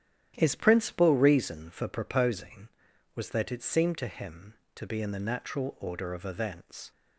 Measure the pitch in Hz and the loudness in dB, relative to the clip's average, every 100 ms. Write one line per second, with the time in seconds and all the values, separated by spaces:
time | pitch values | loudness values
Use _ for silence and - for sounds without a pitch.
0 | _ _ _ - 151 - - 226 - - | _ _ _ 0 2 4 6 6 4 4
1 | 175 135 143 143 - 78 80 - 110 - | 4 8 6 6 0 -10 -12 -6 -6 -4
2 | - 131 123 98 - 98 104 _ _ _ | -2 0 2 -2 -10 -18 -20 _ _ _
3 | _ - 110 113 107 120 - 160 170 165 | _ -10 -4 -4 -2 -6 -2 0 2 -2
4 | 113 - 95 82 98 _ _ - 98 110 | -8 -8 -12 -12 -18 _ _ -14 -6 -4
5 | 107 101 101 120 - 143 131 - 92 87 | -4 -4 -4 -6 -6 -6 -6 -6 -8 -6
6 | 90 90 95 90 110 85 - - - _ | -6 -6 -8 -4 -6 -6 -16 -18 -18 _
7 | _ | _